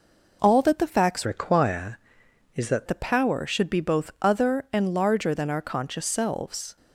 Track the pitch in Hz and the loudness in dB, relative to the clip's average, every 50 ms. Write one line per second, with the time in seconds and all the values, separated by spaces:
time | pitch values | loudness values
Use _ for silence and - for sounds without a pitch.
0 | _ _ _ _ _ _ _ _ 202 202 220 262 269 302 311 - 339 - - 214 | _ _ _ _ _ _ _ _ 4 6 6 6 4 4 2 2 -2 0 2 2
1 | 180 180 - - - 110 98 - - - 175 170 147 107 90 85 90 104 117 _ | 2 2 0 -4 -6 -6 -6 -6 0 2 4 4 4 2 0 -4 -6 -10 -12 _
2 | _ _ _ _ _ _ _ _ _ _ _ - 120 - 135 110 - - 175 _ | _ _ _ _ _ _ _ _ _ _ _ -6 -2 0 -2 -2 -2 -4 -6 _
3 | - - 247 247 269 240 156 - - - - - 196 - - 180 160 - 160 156 | -2 0 0 2 2 0 0 -2 -4 -6 -2 -2 -2 0 0 -2 0 0 0 0
4 | 156 - _ _ - 196 208 208 247 254 262 277 - _ - 208 196 185 175 180 | -2 -4 _ _ 0 0 2 2 0 0 0 -2 -4 _ -2 0 0 0 0 0
5 | 185 208 220 214 - 170 151 151 147 147 147 156 - - - 131 127 151 - 165 | 2 2 0 2 0 -2 -2 -2 -2 -4 -4 -6 -6 -4 -6 -6 -6 -6 -8 -8
6 | - - - - 226 208 143 - - - - - - - - _ _ _ | -6 -4 -4 -2 -2 -2 -4 -6 -8 -8 -10 -12 -12 -12 -16 _ _ _